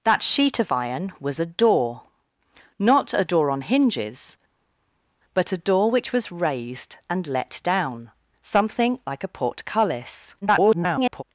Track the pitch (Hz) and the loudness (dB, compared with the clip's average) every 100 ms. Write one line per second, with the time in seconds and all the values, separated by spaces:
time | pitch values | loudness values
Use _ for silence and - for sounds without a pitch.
0 | 220 - - - 277 - 220 127 123 131 | 2 0 0 0 0 0 -2 -2 -2 -4
1 | 190 - 139 139 170 - 226 175 120 120 | -6 -6 -6 -4 -4 2 4 4 0 -6
2 | - _ _ _ _ _ _ _ 202 269 | -16 _ _ _ _ _ _ _ 4 4
3 | - - 185 175 147 139 135 269 269 135 | 2 -2 2 2 2 0 2 4 4 2
4 | 104 127 - - _ _ _ _ _ _ | -6 -8 -14 -18 _ _ _ _ _ _
5 | _ _ _ - 175 180 202 190 220 247 | _ _ _ -2 -2 -2 2 2 4 0
6 | - 247 - 175 165 131 120 127 - - | 0 -4 -4 -2 -2 -2 -6 -10 -10 -14
7 | - 180 160 131 - - 175 190 147 117 | -6 -6 -2 -4 -4 -6 -2 0 -2 -6
8 | 117 _ _ _ - 202 214 - 240 247 | -14 _ _ _ 0 0 0 0 0 0
9 | - 139 190 - 127 - - 214 202 123 | -6 -8 -8 -4 -4 -4 -6 0 0 -2
10 | 127 - - - 202 202 214 170 175 160 | -8 -12 -12 -6 0 4 4 4 0 0
11 | 254 - - | -2 -4 -16